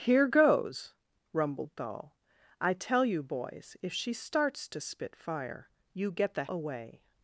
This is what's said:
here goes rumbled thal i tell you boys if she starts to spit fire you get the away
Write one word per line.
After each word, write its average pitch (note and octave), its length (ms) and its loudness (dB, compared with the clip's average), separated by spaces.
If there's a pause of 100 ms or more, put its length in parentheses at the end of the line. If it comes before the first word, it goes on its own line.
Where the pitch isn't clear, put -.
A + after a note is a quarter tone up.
here C4 220 6
goes B3 680 4 (360)
rumbled D3 460 -2
thal B2 400 -8 (420)
i F3+ 140 0
tell B3+ 320 2
you F#3+ 160 0
boys - 640 -8
if F3+ 100 -6
she - 200 -4
starts - 560 -2
to D3+ 120 -10
spit - 340 -10
fire C#3+ 540 -8 (240)
you G3 180 -2
get G3 220 -2
the C#3+ 140 -4
away C3 560 -8 (200)